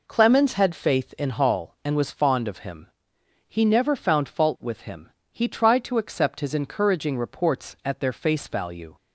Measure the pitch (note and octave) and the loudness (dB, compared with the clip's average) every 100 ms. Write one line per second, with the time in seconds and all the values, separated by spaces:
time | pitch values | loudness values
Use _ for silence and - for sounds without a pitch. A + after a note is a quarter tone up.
0 | _ - A3+ C4 C#4+ - G3 E3+ D#3 C3+ | _ 4 6 6 4 2 0 2 0 0
1 | - - C#3 A2 C3+ G2 E2+ _ D3 D3 | -2 -6 -4 0 2 2 -4 _ -2 -2
2 | C#3+ - C#3+ B2+ A2 F#2+ G2+ D#2+ - _ | -2 0 2 2 -2 -8 -12 -12 -18 _
3 | _ _ _ _ _ - A3 A3 B3+ C#4+ | _ _ _ _ _ 0 2 2 0 -2
4 | - D3+ C#3+ - D#3 C3 A#2+ A2 - E2+ | 0 0 0 0 0 0 -8 -8 -10 -12
5 | - _ _ - A#3 - A3+ B3 - A#3+ | -16 _ _ -6 -6 2 2 2 0 -6
6 | - - C#3+ - C#3 D3 C#3+ - G#3 F3+ | -6 -2 -2 -2 -4 -4 -4 -2 0 0
7 | D3+ C3 A#2 - E3+ C3+ - - C3+ C3+ | -2 -4 -6 -2 -2 -2 -8 -10 -8 -4
8 | C3 - D#3+ D#3 - G#2 F2+ F2 D#2+ D#2 | -4 -2 -2 -2 -4 -6 -6 -10 -14 -18
9 | _ | _